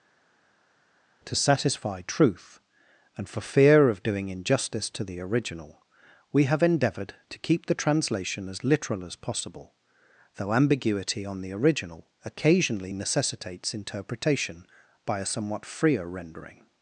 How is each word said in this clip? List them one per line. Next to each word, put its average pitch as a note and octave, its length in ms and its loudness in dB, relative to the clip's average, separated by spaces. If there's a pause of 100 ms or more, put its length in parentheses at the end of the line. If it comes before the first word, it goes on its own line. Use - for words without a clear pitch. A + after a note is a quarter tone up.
(1200)
To - 120 -6
satisfy A#2 640 0
truth - 580 0 (580)
and G2+ 120 -8
for - 100 -8
fear C#3+ 500 8
of G2+ 140 -2
doing G2 260 -2
injustice G#2 640 -2
to - 140 -6
the F2+ 160 -10
original, F2+ 640 -6 (480)
we C#3+ 120 6
have C#3+ 160 2
endeavoured B2+ 540 2 (140)
to - 100 -14
keep - 280 0
the E3 80 0
translation A2 760 -2
as F#2+ 160 -10
literal A#2+ 400 0
as E2+ 100 -12
possible, - 600 -10 (600)
though G2+ 180 -4
ambiguity A2+ 720 0
on G2 160 -6
the F#2+ 120 -8
original G2+ 540 0 (180)
occasionally A2+ 680 0
necessitates F#2+ 840 -6
interpretation G#2 920 -4 (400)
by G#2 140 -2
a G2 60 -6
somewhat G#2 400 -6
freer A#2 420 0
rendering. E2+ 600 -14 (140)